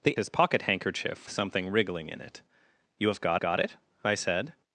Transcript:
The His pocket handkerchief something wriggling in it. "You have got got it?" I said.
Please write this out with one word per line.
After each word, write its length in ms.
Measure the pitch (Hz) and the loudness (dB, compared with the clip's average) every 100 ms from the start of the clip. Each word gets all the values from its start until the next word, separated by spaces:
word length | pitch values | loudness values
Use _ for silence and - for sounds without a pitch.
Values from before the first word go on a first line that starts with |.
The 160 | - | 2
His 140 | 139 101 | 2 -2
pocket 320 | - 175 - | 2 4 4
handkerchief 640 | - 95 98 - - - - | 2 0 0 -2 -6 -6 -8
something 400 | - 98 98 92 | -4 -2 -2 0
wriggling 400 | 107 95 85 78 | 0 0 -4 -8
in 100 | - | -12
it. 220 | 67 - _ _ _ _ _ _ | -14 -16 _ _ _ _ _ _
"You 100 | 104 | 0
have 140 | 98 | 0
got 200 | 87 85 | 0 0
got 200 | 87 92 | 0 0
it?" 160 | - - _ _ | -2 -6 _ _
I 100 | 107 | -2
said. 400 | 104 - 90 147 - _ | 0 0 -2 -4 -12 _